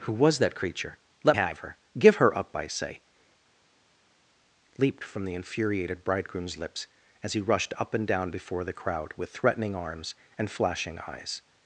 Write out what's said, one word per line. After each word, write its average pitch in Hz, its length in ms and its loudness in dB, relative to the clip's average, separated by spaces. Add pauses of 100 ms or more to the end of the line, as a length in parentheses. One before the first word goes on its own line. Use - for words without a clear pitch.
"'Who 113 80 -4
was 139 260 6
that 107 160 4
creature? - 420 -6 (260)
Let 147 140 6
have 92 280 0
her! - 180 -12 (220)
Give 202 180 10
her 117 220 6
up, - 160 -6
I 76 140 -4
say!' - 320 -8 (1800)
leaped - 280 2
from 98 220 -6
the 92 80 -4
infuriated 92 720 -2
bridegroom's 92 520 -2
lips, - 300 -8 (360)
as 107 100 -6
he 110 80 0
rushed 98 380 2
up - 160 -4
and 110 120 0
down 92 240 0
before 90 340 -6
the 87 100 -6
crowd 80 420 -4
with 90 140 -8
threatening 110 440 0
arms 82 400 -8 (220)
and 107 140 -2
flashing 85 560 -2
eyes. - 340 -10 (240)